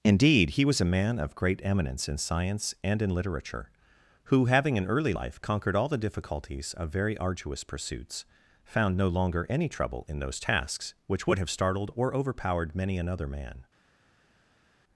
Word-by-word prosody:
Indeed, 135 +9 +8
he 140 -1 +4
was 140 -6 +4
a - - +4
man 95 +7 +2
of - - -5
great 95 +1 0
eminence 90 -11 -1
in 70 - -4
science 95 +8 -1
and 105 +3 +1
in 100 - +1
literature, 90 0 -4 0.6
who, 130 -2 +5
having 135 +3 +5
in 95 -3 0
early - - +2
life 65 -2 -5
conquered 105 -1 -1
all 145 - +3
the 145 - 0
difficulties 75 -10 -6
of 85 -4 -7
very 105 +2 0
arduous 90 -7 -5
pursuits, - - -8 0.4
found 100 -5 +1
no 95 -1 +3
longer 90 -1 0
any 170 -1 +1
trouble - - -5
in 75 -2 -7
those 65 -2 -5
tasks - - -1
which - - -3
would - - +4
have 85 -5 -2
startled 95 +2 0
or 130 +2 0
overpowered 95 - -2
many 95 0 -1
another 90 -3 -3
man. 70 -2 -11
95 Hz, 175 wpm, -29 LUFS, 85-110 Hz, 0.6 s, Indeed